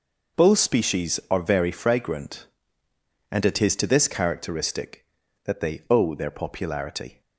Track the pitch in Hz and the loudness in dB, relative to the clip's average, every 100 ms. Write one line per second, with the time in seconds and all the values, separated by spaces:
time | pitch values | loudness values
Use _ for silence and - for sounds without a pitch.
0 | _ _ _ - 180 208 - 120 - 95 | _ _ _ 4 6 6 2 0 0 -2
1 | 82 - _ 95 87 98 87 - 117 120 | -2 -6 _ -2 2 2 2 0 0 0
2 | 120 76 73 - - _ _ _ _ _ | -2 -8 -8 -16 -20 _ _ _ _ _
3 | _ _ _ 101 101 - 104 - 92 139 | _ _ _ 0 0 2 0 0 2 2
4 | - - 87 78 - 82 - - - - | 2 -2 -2 -2 -6 -6 -6 -6 -10 -16
5 | _ _ _ _ - - 80 78 _ 120 | _ _ _ _ -8 -4 -4 -6 _ 2
6 | 87 73 73 - 82 - 87 73 71 - | 2 -2 -8 -6 -10 -8 -6 -6 -8 -10
7 | 60 _ _ | -14 _ _